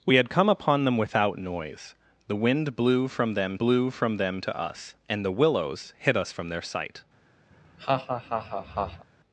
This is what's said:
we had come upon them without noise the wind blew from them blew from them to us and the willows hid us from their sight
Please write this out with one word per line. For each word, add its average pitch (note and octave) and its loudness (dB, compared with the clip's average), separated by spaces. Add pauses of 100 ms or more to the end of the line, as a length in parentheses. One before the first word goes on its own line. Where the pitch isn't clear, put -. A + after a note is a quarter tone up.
we C3 6
had B2+ 4
come G3 4
upon C#3+ 2
them B2+ 2
without G#2 2
noise F2 -8 (340)
the G#2 -2
wind B2 0
blew B2+ 2
from A2+ -2
them F#2+ -2
blew B2 2
from A2+ 0
them F#2+ -2
to - -6
us - -8 (120)
and G#2 -2
the F#2+ 0
willows G2+ 0
hid C3 2
us F#2+ 0
from E2+ -8
their E2+ -4
sight - -8 (2250)